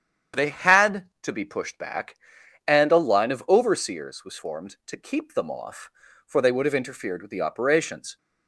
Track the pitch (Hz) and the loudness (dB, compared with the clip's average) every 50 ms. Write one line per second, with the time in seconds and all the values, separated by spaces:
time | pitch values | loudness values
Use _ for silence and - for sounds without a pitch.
0 | _ _ _ _ _ _ - 127 143 147 143 - - 180 185 196 208 214 196 202 | _ _ _ _ _ _ -4 -2 -2 -2 -4 0 4 6 6 6 6 4 0 -6
1 | - _ _ _ - - - 110 101 101 - 101 85 - - _ - - - - | -12 _ _ _ -10 -8 -6 -6 -8 -6 -6 -8 -8 -8 -10 _ -12 -8 -8 -8
2 | - - - _ _ _ _ - - - _ _ _ - 147 147 147 147 165 170 | -8 -8 -16 _ _ _ _ -20 -20 -20 _ _ _ 2 4 4 6 6 4 4
3 | 165 117 101 101 110 123 139 123 - - 190 226 247 233 170 - - - 95 80 | 4 4 4 4 4 2 -2 -6 2 4 4 4 4 2 -2 -2 -2 -8 -8 -10
4 | 71 67 - - _ 95 - - - 85 76 78 90 101 - _ _ - - - | -10 -12 -16 -18 _ -18 -18 -12 -10 -8 -8 -8 -10 -14 -18 _ _ -16 -16 -16
5 | _ - 269 302 311 _ _ - 85 76 - - 55 - - - - - _ _ | _ -6 -6 -6 -6 _ _ -4 -4 -4 -8 -10 -10 -14 -16 -18 -20 -20 _ _
6 | _ _ _ _ _ _ - 147 123 127 123 127 139 147 139 135 123 139 127 - | _ _ _ _ _ _ -2 2 2 2 2 2 -2 0 -2 -2 -4 -6 -12 -10
7 | - 101 90 87 98 101 110 92 80 78 - - 120 139 151 165 156 - - - | -8 -8 -8 -8 -10 -10 -6 -4 -4 -4 -4 -2 0 2 2 2 0 -2 -12 -12
8 | - - - _ _ _ _ _ _ | -14 -18 -18 _ _ _ _ _ _